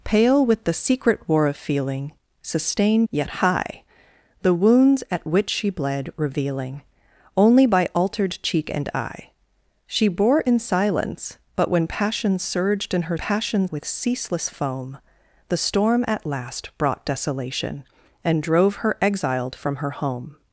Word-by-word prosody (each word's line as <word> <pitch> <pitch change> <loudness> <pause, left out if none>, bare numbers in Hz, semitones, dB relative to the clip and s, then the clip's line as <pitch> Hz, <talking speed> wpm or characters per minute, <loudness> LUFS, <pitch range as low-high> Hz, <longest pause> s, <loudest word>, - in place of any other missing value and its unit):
Pale 245 +6 +5
with 225 -2 +2
the 170 - 0
secret 250 +3 +1
war 155 -2 +3
of 145 0 -3
feeling, 140 0 -4 0.3
Sustained 210 +8 +1
yet 145 -8 -4
high; 185 0 0 0.6
The 185 -2 +5
wounds 250 +9 +6
at 175 -2 -4
which 190 +6 +1
she 205 -2 0
bled, 140 -6 -4
revealing 140 -2 -4 0.5
Only 230 +7 +7
by 185 -7 +3
altered 190 +1 0
cheek 160 -2 -1
and 145 -1 -4
eye; - - -7 0.6
She 220 - +2
bore 210 - +3
in 240 -1 +3
silence 205 -3 -2 0.2
but - - 0
when 170 -2 +2
passion 205 +1 -1
Surged 195 +2 -1
in 180 -1 +1
her 170 0 -3
passion 205 +2 -1
with 150 -1 -7
ceaseless 245 -9 -2
foam, 135 -1 -6 0.5
The 175 - 0
storm 225 +7 +2
at 215 -6 -2
last 135 -4 -7
brought 145 -3 -2
desolation, 135 -1 -4 0.4
And 160 -2 +1
drove 175 +6 +3
her 220 -2 -1
exiled 130 -11 -1
from 145 -1 -4
her 140 0 -5
home. 140 +1 -6
180 Hz, 145 wpm, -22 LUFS, 145-210 Hz, 0.6 s, Only